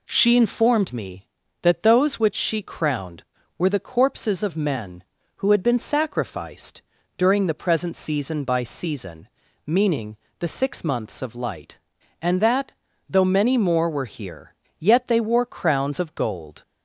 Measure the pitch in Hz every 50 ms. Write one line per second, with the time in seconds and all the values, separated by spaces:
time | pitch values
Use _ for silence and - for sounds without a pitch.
0 | _ - - - - 240 240 247 233 - - - 226 240 240 214 196 - 123 120
1 | 101 95 90 95 _ _ _ _ _ _ _ _ - 175 175 _ - 220 233 247
2 | 285 302 - - 220 214 - - - - 220 220 - - - - 170 151 131 104
3 | 95 90 87 82 _ _ _ _ _ _ _ _ 170 185 190 196 _ - - 240
4 | 254 269 269 - - 226 196 165 208 190 143 160 147 147 139 120 104 92 90 90
5 | - _ _ _ _ _ _ _ - 202 208 208 180 233 240 240 - - - 294
6 | 311 302 - 170 131 - - 92 82 80 76 - - - _ - _ _ _ _
7 | _ _ _ - 180 185 196 208 196 175 151 _ - 185 165 151 175 175 - -
8 | - - 151 147 139 - 160 151 139 127 127 127 123 - - - - 165 151 127
9 | - 90 82 80 95 _ _ _ _ _ _ _ _ - 160 190 214 202 160 123
10 | 107 107 107 _ _ _ _ _ 175 170 - - 269 262 - - - 160 135 120
11 | 110 - - - 135 117 110 120 123 117 90 80 78 - - _ _ _ _ _
12 | _ _ _ _ - 175 180 185 202 226 247 269 269 - _ _ _ _ _ _
13 | _ - 143 190 185 185 185 196 214 247 262 247 208 180 170 165 165 170 156 143
14 | 131 110 - - 104 90 82 73 71 - _ _ _ _ _ _ 147 185 226 254
15 | _ - 233 233 220 214 233 240 240 _ - - - 170 143 135 139 143 143 -
16 | 175 156 _ - 131 110 98 87 80 78 78 - _ _ _ _